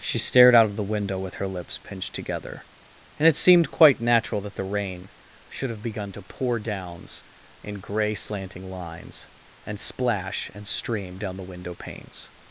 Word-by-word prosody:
She - - -2
stared 125 -1 +7
out 115 -1 +8
of 100 -1 -6
the 105 - -2
window 100 -2 -3
with 95 -1 -7
her 100 - -4
lips 90 -2 -6
pinched 95 -1 -8
together, - - -7 0.5
and 155 - +5
it 160 - +5
seemed 175 -4 +8
quite 150 -7 +6
natural 115 -3 +1
that 105 0 -10
the - - -4
rain 95 -2 -5 0.4
should 135 - -5
have 110 -2 -8
begun 105 -3 -5
to 100 - -11
pour 120 +4 -3
downs 95 -6 -6 0.4
in 105 - -7
gray 105 +2 -2
slanting 95 -3 -2
lines 90 -3 -6 0.4
and 105 -1 -6
splash 105 -7 +1
and 105 0 -11
stream 100 -4 0
down 95 -2 -5
the 95 - -8
window 90 -1 -9
panes. - - -9
100 Hz, 180 wpm, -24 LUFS, 95-115 Hz, 0.5 s, out